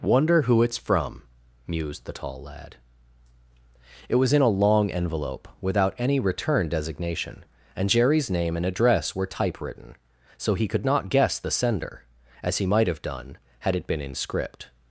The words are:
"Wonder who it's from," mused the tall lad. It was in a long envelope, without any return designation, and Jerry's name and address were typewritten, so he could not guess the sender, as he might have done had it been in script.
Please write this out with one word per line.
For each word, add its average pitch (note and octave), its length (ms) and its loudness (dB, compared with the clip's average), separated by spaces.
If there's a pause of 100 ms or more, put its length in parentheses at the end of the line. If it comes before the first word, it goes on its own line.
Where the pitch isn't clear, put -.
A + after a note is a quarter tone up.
"Wonder B2+ 420 4
who A#2 200 4
it's - 160 -2
from," D2 440 -2 (440)
mused D#2+ 380 -6
the E2+ 60 -8
tall C2+ 300 -10
lad. C#2+ 360 -14 (1300)
It A2+ 60 0
was B2+ 180 4
in D3 80 6
a B2+ 80 6
long G#2 400 4
envelope, D#2 580 -2 (140)
without F#2+ 380 2
any C3+ 200 0
return G2 500 0
designation, D#2+ 760 -4 (300)
and G2 120 0
Jerry's B2+ 440 2
name E2+ 260 0
and E2+ 80 0
address G2 500 2
were F#2+ 120 -2
typewritten, C#2+ 680 -6 (440)
so G#2 160 0
he G2+ 120 0
could G2+ 160 -2
not C3 260 -2
guess C3 280 2
the - 140 -6
sender, - 540 -2 (360)
as F#2 160 -2
he G2+ 80 0
might G#2 220 2
have E2 160 -4
done C2 340 -8 (220)
had F#2+ 160 -2
it F2+ 100 -4
been D#2+ 160 -2
in C2+ 140 -8
script. - 540 -6 (220)